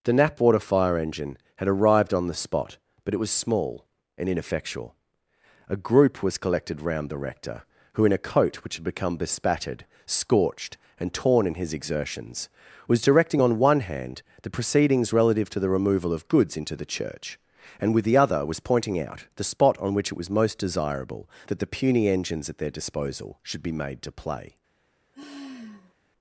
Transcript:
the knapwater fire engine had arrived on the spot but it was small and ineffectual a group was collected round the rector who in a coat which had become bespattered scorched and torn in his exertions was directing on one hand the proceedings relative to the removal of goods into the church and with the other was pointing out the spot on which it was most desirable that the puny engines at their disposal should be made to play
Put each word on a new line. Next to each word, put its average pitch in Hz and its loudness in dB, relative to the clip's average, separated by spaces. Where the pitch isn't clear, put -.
the 120 2
knapwater 127 4
fire 92 2
engine 76 -6
had 95 -2
arrived 104 4
on 90 0
the 87 -4
spot - -6
but 98 -2
it 98 -2
was 104 -2
small 80 -4
and 90 -4
ineffectual 78 -4
a 98 -4
group 127 4
was 95 -2
collected 87 -2
round 78 -4
the 73 -8
rector 65 -10
who 110 4
in 101 6
a 95 0
coat - 0
which - -10
had 82 -14
become 87 -4
bespattered 78 -4
scorched - 0
and 90 -6
torn 123 2
in 85 -2
his 85 -6
exertions 69 -6
was 120 2
directing 147 4
on 120 4
one 143 4
hand 67 -8
the - -10
proceedings 131 2
relative 110 4
to - -6
the 95 0
removal 95 2
of 80 -6
goods 107 2
into 76 -6
the 78 -10
church - -10
and 110 2
with 110 4
the 113 4
other 95 2
was 78 -6
pointing 110 0
out - -10
the - -6
spot - 2
on 98 -2
which 101 -2
it - -8
was 87 -8
most 107 0
desirable 73 -6
that 90 -6
the 98 -2
puny 123 2
engines 87 -2
at 76 -12
their 76 -4
disposal 71 -8
should - -12
be 82 -6
made 69 -8
to 69 -12
play 55 -12